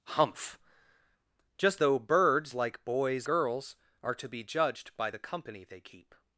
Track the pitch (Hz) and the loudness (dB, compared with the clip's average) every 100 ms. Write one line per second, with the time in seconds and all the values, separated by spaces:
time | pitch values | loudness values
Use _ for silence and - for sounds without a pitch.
0 | - - 147 - - - _ _ _ _ | -4 2 2 2 -14 -16 _ _ _ _
1 | _ _ _ _ _ - 196 190 147 135 | _ _ _ _ _ 0 0 4 4 4
2 | 110 170 180 139 147 123 120 - - 127 | 4 4 6 2 -2 -4 -4 -4 -4 0
3 | 135 131 131 170 131 123 - - _ _ | 0 -2 0 0 0 -2 -8 -18 _ _
4 | 117 123 127 120 107 156 151 120 - - | -6 -6 -8 -10 -6 0 0 0 -14 -4
5 | 110 107 - 175 117 104 90 92 - 92 | -4 -4 -8 -8 -8 -14 -14 -18 -18 -20
6 | 85 - _ | _ -20 _